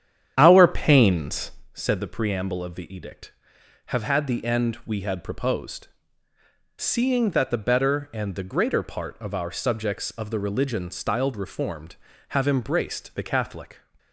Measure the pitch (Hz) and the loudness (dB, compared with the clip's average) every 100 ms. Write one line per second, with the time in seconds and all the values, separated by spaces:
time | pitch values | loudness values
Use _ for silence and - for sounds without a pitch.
0 | _ _ _ - 156 185 180 - - 143 | _ _ _ 6 10 10 8 6 6 8
1 | 107 87 73 - - - - - - 101 | 8 4 -2 -8 -10 -14 -18 -8 -4 -2
2 | 98 - 107 95 95 90 90 85 85 95 | -4 -4 -2 -2 -4 -4 -6 -10 -12 -12
3 | 78 - - _ _ _ - _ - 123 | -14 -16 -20 _ _ _ -20 _ -6 -4
4 | 110 143 143 120 117 120 120 113 - 104 | 0 -2 0 -2 0 0 0 -4 -4 -4
5 | 101 95 - - 123 98 71 - - _ | -2 -4 -6 -4 -2 -4 -6 -14 -18 _
6 | _ _ _ _ _ _ _ - - - | _ _ _ _ _ _ _ -8 -4 0
7 | 262 247 226 156 131 113 104 123 135 147 | 2 2 2 2 0 -2 2 2 2 0
8 | 143 110 104 95 92 143 247 117 - - | -4 -4 -4 -4 -4 -2 0 0 -2 -6
9 | 80 - 107 95 87 - 127 110 107 98 | -8 -8 -6 -4 -4 -2 -2 0 -2 -4
10 | - - 107 107 101 104 139 110 90 - | -8 -8 -4 -2 -2 0 0 -2 -6 -6
11 | - 110 135 113 95 - 127 80 80 - | -4 -2 -2 -4 -8 -6 -6 -6 -12 -18
12 | - - _ 139 135 135 117 170 95 - | -20 -20 _ -2 2 0 0 -2 -2 -8
13 | - - - 135 120 85 71 - _ _ | -10 -10 -2 -2 -2 -10 -14 -20 _ _
14 | _ | _